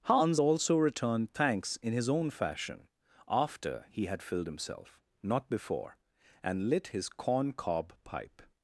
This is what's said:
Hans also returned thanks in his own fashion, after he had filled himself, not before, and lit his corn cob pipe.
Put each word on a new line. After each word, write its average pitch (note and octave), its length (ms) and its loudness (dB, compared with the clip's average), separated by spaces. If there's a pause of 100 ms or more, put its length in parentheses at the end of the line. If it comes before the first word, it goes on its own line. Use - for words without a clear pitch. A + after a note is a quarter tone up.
Hans E3 380 6
also D#3+ 380 4
returned A#2 560 2
thanks A#2+ 480 0
in A2+ 120 -2
his A#2+ 160 0
own D#3 200 0
fashion, - 580 -6 (400)
after G#2 600 -2
he G#2+ 160 -2
had F#2 180 -6
filled F2 240 -4
himself, - 540 -10 (200)
not A#2 280 -2
before, - 480 -4 (440)
and F#2+ 280 -2
lit F3 200 0
his F#2+ 220 -6
corn C3 440 -2
cob E2 400 -2 (100)
pipe. - 380 -12 (220)